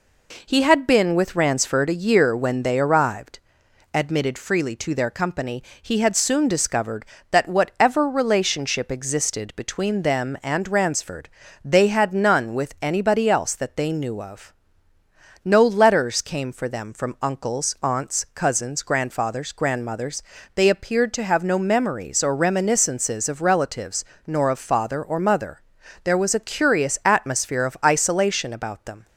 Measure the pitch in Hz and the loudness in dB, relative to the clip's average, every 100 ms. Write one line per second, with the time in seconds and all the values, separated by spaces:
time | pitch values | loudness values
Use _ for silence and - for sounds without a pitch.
0 | _ _ _ - - 262 269 320 262 240 | _ _ _ -20 0 2 4 4 6 4
1 | 180 170 185 175 151 131 - 135 147 175 | 4 2 0 0 2 0 0 0 0 -2
2 | 202 220 135 117 127 127 127 127 143 160 | 2 4 4 2 -2 -2 0 0 2 2
3 | 135 104 - - _ _ _ _ _ 151 | 2 -4 -16 -20 _ _ _ _ _ -4
4 | 147 156 135 127 - 190 135 113 - 135 | -2 -2 -2 -4 -2 -2 -2 -6 -6 -2
5 | 120 - 180 170 127 120 - - - 220 | -2 -2 -6 -4 -8 -8 -12 -20 -4 0
6 | 226 202 - 277 285 165 - 120 110 110 | 2 2 0 2 2 0 0 -2 -4 -8
7 | - - _ 180 - 185 185 _ 240 294 | -12 -20 _ 0 2 0 0 _ 4 4
8 | 294 269 240 202 185 156 139 - 123 131 | 0 0 2 2 2 -4 -4 -4 -4 -6
9 | 135 147 - 107 104 - 117 - 196 208 | -4 -2 -2 -6 -10 -10 -10 -4 -2 0
10 | 156 135 127 135 139 156 185 202 185 147 | 0 0 -2 -6 -4 -4 0 0 0 -2
11 | - 87 - - - - 139 175 208 214 | -8 -14 -16 -20 -20 -18 2 4 4 2
12 | 202 196 202 170 113 120 143 - 147 185 | 2 2 2 2 0 -4 -6 -6 -4 -2
13 | 208 214 220 170 82 - 135 - 151 160 | 0 2 2 2 0 -6 -8 -4 -4 -2
14 | 131 107 98 104 - _ _ _ _ _ | -4 -8 -12 -16 -20 _ _ _ _ _
15 | _ _ - - 185 208 233 202 220 190 | _ _ -20 -10 4 6 6 6 6 6
16 | 123 - - 151 127 - 127 117 107 113 | 0 -4 -6 -6 -6 -6 -6 -4 -8 -6
17 | 123 - 135 135 120 123 - - 139 127 | -8 -4 -4 -4 -6 -4 -6 -2 -2 -2
18 | 143 - - - 160 123 120 139 - 135 | -4 -8 -8 -2 0 0 -4 -8 -2 -2
19 | 127 - 113 120 147 - 147 123 120 113 | -2 -4 -4 -4 -10 -4 -2 -2 -4 -4
20 | 127 - - - - - 190 190 - 226 | -4 -8 -14 -20 -10 2 2 2 -2 -2
21 | 240 226 202 170 180 185 190 226 240 120 | 0 -2 0 0 2 0 2 0 0 -4
22 | 82 - 143 139 175 190 196 233 - 127 | -6 -2 -2 0 0 0 0 0 0 -2
23 | - 110 - 143 175 185 139 - 95 - | -6 -4 -6 -2 2 2 0 -6 -8 -10
24 | - - - 156 135 131 - 120 110 143 | -10 -18 -4 0 0 0 0 0 0 -6
25 | - 165 190 196 98 - _ _ - - | -4 -2 0 0 -2 -14 _ _ -20 -8
26 | 175 180 196 220 - - 302 190 135 - | 0 0 2 -2 -4 0 2 4 2 0
27 | 190 214 135 131 - 131 127 - 151 151 | 2 2 0 -4 -2 -2 -2 0 0 0
28 | - 175 202 - 127 113 113 101 - 107 | 0 0 0 -2 -6 -8 -8 -10 -14 -18
29 | 113 | _